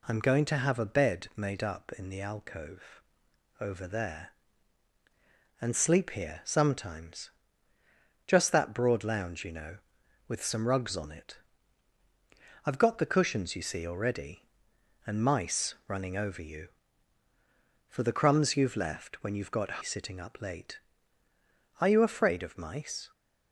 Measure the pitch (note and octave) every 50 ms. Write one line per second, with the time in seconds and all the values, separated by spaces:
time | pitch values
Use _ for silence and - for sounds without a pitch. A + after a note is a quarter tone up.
0 | - - A#2 G#2+ - C3+ C3 C#3+ D3+ - D#3+ C#3 B2 C#3+ B2+ A#2+ A2+ G2 - C#3
1 | C#3+ A#2+ F2+ F2 - - _ - G#2 G2 G2 F#2 G#2+ G#2 F#2 - _ - - -
2 | F#2+ F#2+ F#2+ F#2+ G2 G2+ G#2+ G#2 - - - E2+ D2+ D2 - G2 - - - -
3 | _ _ _ _ _ _ _ _ _ _ _ _ G#2+ G2+ F#2+ F2 F#2 F2 G2 A2+
4 | A2+ F2+ D#2 D#2 F2+ - _ _ _ _ _ _ _ _ _ _ _ _ _ _
5 | _ _ _ _ _ _ _ _ _ _ _ _ - A#2+ A2+ - - - E3+ G3
6 | F3+ - - G#2 F2 D2+ D2+ - - - - D#3+ D3 D3 C3+ - - G2 D#2+ D#2+
7 | E2 D#2 - - - - _ _ _ _ _ _ _ _ _ _ _ _ _ _
8 | _ _ _ _ _ - - F3+ - - - D#3 C#3+ - G#2+ - B2 B2 A#2+ G#2+
9 | G#2+ G#2+ A2 G#2 F#2 F2 E2+ - - F2+ E2 D#2+ D#2 D#2 D2+ - _ _ _ _
10 | _ _ _ _ _ - A#2+ - - - - A2 A2 A#2+ C3 C3+ B2 G#2+ - F2+
11 | D2+ D2+ D#2 - - - - - _ _ _ _ _ _ _ _ _ _ _ _
12 | _ _ _ _ _ _ - _ - - - - _ D3 C3+ C3+ - A3+ A3+ -
13 | - - - F#3 F3 - - A2 F2+ E2 - F#2 E2 - - F2 E2 E2+ F2 F2+
14 | G#2+ B2 - - C#2 C#2+ E2 _ _ _ _ _ _ _ _ _ _ _ _ _
15 | _ - G#2 G#2+ A2+ C3+ C#3+ A#2 F2 D#2+ - - - - - _ _ - G2+ F#2+
16 | F#2 F#2 F#2 G2 G#2+ G2+ F2+ - E2 D#2 D#2 D2+ D#2+ - _ _ _ _ _ _
17 | _ _ _ _ _ _ _ _ _ _ _ _ _ _ _ _ _ _ - -
18 | A#2 A#2 - - - D3 C#3 D#3 D3 C3 - C#3 C3+ B2 - G#2+ F2 D#2 D2+ -
19 | - - - - - G#2 G2+ G2+ G2 - - A2+ G2+ - - - - - - G2
20 | - - F#2+ F#2 F2+ G#2+ _ - G#2+ F#2+ F2 E2+ - - - - _ _ _ _
21 | _ _ _ _ _ _ _ _ _ _ _ _ _ _ _ - E3+ G3 G#3+ A3
22 | A3+ G#3+ - - A#3 F#3 F2 F2+ F2 E2 - - E2 D#2 D#2+ D3 - - - -
23 | - - _ _ _ _ _ _ _ _